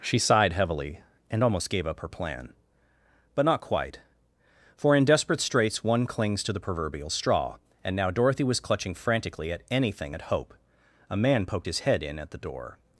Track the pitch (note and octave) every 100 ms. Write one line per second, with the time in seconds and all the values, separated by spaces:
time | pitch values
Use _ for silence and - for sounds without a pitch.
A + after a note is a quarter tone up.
0 | - B2 - A2+ G2+ E2 F#2 D#2 C#2+ D#2+
1 | - _ _ A2 B2 F#2 - G2 D#2+ D#2
2 | E2 - E2+ B1+ B1 - _ _ _ _
3 | _ _ _ - D3+ C#3+ - F2 C#2 -
4 | _ _ _ _ _ _ _ _ D3 C#3+
5 | C3+ D3+ - E3 - B2+ A2 - A2 A#2
6 | B2 - G#2+ G2+ - G2 - E2+ D#2 D2+
7 | D2+ - C3 F#2 B1+ - _ _ F#2+ F#2+
8 | F#2+ F2+ B2+ C3+ C3 B2 - G#2 G2 F2
9 | - A2+ - - D#2+ E2+ _ B2+ A#2+ -
10 | D2 D#2+ - D#2+ - - _ _ _ _
11 | _ F#2+ B2 B2+ F#2 F#2 F2+ E2 C#3 G2+
12 | D2+ D2+ D2 - E2 B1+ A#1+ - _